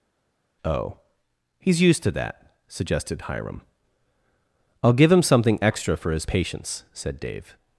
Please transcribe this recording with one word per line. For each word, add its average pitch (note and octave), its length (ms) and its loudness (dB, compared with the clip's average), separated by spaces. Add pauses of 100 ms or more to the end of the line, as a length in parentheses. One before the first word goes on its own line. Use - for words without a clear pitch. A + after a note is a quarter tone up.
(640)
"Oh, C2 360 -4 (580)
he's F3 240 2
used F3 220 4
to F#2+ 80 0
that," - 420 -8 (140)
suggested - 540 -6
Hiram. G#1+ 400 -10 (1200)
"I'll A#2+ 100 6
give D3+ 200 6
him F#3 100 6
something A#2 380 2
extra G2 360 0
for E2+ 160 -4
his D#2+ 140 -4
patience," - 680 -6
said C#2 260 -10
Dave. - 380 -12 (220)